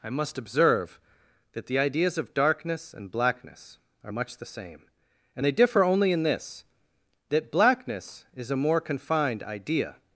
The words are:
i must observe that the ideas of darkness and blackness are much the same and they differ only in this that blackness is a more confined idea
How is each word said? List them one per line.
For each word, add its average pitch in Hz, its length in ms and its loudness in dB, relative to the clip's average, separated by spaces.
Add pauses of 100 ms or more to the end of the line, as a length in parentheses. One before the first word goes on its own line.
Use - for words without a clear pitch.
i 110 60 -8
must 143 280 -4
observe 120 600 2 (540)
that 113 140 -8
the 127 120 0
ideas 147 380 0
of 135 160 -6
darkness 156 600 0
and 101 180 -10
blackness 117 680 -2 (260)
are 110 80 -10
much 113 280 -6
the 117 80 -12
same 90 400 -14 (500)
and 139 100 -4
they 139 100 2
differ 220 300 4
only 190 300 4
in 165 100 0
this - 420 -4 (680)
that 151 200 0
blackness 175 840 0
is 123 160 -10
a 135 60 0
more 156 260 2
confined 143 600 -2
idea 104 540 -4 (180)